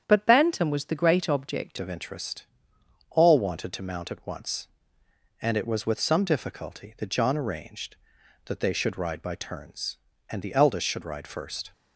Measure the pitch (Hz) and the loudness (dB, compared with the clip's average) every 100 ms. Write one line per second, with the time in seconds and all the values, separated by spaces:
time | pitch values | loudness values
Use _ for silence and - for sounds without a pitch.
0 | - 208 - 254 339 - 160 147 - 151 | 4 4 8 6 6 2 0 0 -2 2
1 | 165 180 170 143 131 - - - 92 85 | 4 4 2 -2 -2 -6 -6 -8 -8 -8
2 | - - - - _ _ _ _ _ _ | -8 -12 -12 -14 _ _ _ _ _ _
3 | _ - 170 147 95 85 95 - 95 90 | _ 6 8 8 4 -4 -8 -8 -6 -6
4 | 87 95 - 82 - - - _ _ _ | -6 -8 -8 -10 -8 -10 -12 _ _ _
5 | _ _ _ _ 113 110 113 110 - 110 | _ _ _ _ -2 -2 0 -2 0 -2
6 | - 165 185 151 - - 78 - 104 - | 2 0 2 0 -2 -10 -12 -12 -18 -10
7 | 104 - 120 147 123 80 80 104 - - | -6 0 0 0 -4 -6 -10 -14 -14 -16
8 | _ _ _ _ - 101 101 90 113 95 | _ _ _ _ -8 -2 0 0 -2 -2
9 | 85 80 90 87 - 78 71 - - - | -4 -4 -6 -8 -8 -12 -12 -10 -10 -10
10 | _ _ _ 107 92 131 143 95 - - | _ _ _ -6 -2 4 4 4 -4 -4
11 | 85 73 - - 71 - - _ _ | -6 -10 -8 -10 -10 -12 -14 _ _